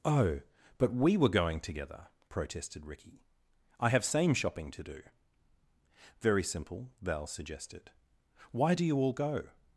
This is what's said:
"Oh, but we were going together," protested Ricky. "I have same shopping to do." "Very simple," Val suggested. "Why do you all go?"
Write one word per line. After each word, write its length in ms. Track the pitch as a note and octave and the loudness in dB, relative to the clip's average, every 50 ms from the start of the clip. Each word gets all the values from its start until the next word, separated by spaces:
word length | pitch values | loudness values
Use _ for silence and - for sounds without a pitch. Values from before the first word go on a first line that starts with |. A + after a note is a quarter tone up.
| - | 2
"Oh, 380 | D#3 D3+ C#3+ A2+ F2 D2 C#2 - _ _ _ _ - - | 2 4 4 4 4 2 -2 -8 _ _ _ _ -20 0
but 160 | _ B2+ A2 A#2+ | _ 0 2 2
we 240 | B2 C3 E3 G#3 | 4 4 4 6
were 120 | G3 D3 A2 | 6 4 4
going 300 | F2+ G2+ E2+ E2 D#2+ D#2+ | 6 4 2 2 -2 -4
together," 480 | - - D#2 D2 C#2+ - - - - - _ _ _ | -6 -8 -8 -8 -8 -10 -12 -18 -18 -20 _ _ _
protested 580 | _ - - D2+ - - F2 - - - D#2 D2+ | _ -6 -6 -6 -6 -8 -10 -10 -10 -14 -14 -14
Ricky. 360 | D2+ D2 - - - - - _ _ _ _ _ _ _ _ _ _ _ - | -14 -16 -16 -18 -20 -20 -20 _ _ _ _ _ _ _ _ _ _ _ -2
"I 100 | B2 | 0
have 180 | A#2 B2+ B2+ - | 2 2 2 2
same 300 | - - D3+ F3 F3 C3 | 2 0 2 4 4 2
shopping 360 | - - F#2+ - E2 D#2+ C#2+ | 2 0 -4 -4 -6 -12 -12
to 120 | - - - | -12 -12 -12
do." 180 | - D2 - - - _ _ _ _ _ _ _ _ _ _ _ _ _ _ _ _ _ _ - - _ _ | -12 -12 -14 -16 -20 _ _ _ _ _ _ _ _ _ _ _ _ _ _ _ _ _ _ -20 -20 _ _
"Very 240 | - A2+ G#2 G2 F2+ | 2 4 4 4 0
simple," 460 | - - E2+ C#2+ - F2+ G2 B2 B2+ _ _ | -2 -6 -8 -8 -8 -10 -12 -12 -16 _ _
Val 240 | F#2 F2+ D#2+ D2+ D2+ | -6 -4 -4 -4 -6
suggested. 640 | - - - D2+ D2+ D#2 - - - - - _ - _ _ _ _ _ _ _ _ _ _ - - | -10 -10 -12 -12 -12 -12 -14 -14 -16 -16 -20 _ -20 _ _ _ _ _ _ _ _ _ _ -20 -10
"Why 220 | - A#2+ C#3 E3 F3+ | -2 0 0 2 2
do 100 | E3 F3 | 0 0
you 120 | E3 D3 | 0 2
all 160 | C#3 C3 C3 | 2 2 0
go?" 380 | A#2+ - C#3+ D3+ D3 A#2 - - _ _ _ _ _ | 0 -2 -4 -4 -4 -6 -6 -8 _ _ _ _ _